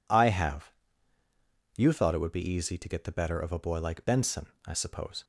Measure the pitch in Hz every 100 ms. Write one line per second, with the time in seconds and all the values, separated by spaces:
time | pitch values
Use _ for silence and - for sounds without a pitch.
0 | _ 110 120 90 78 69 - _ _ _
1 | _ _ _ _ _ _ _ - 135 160
2 | 85 80 82 90 87 90 82 87 - 85
3 | - 82 82 85 80 82 87 82 82 82
4 | - 127 123 - - _ - - - -
5 | - -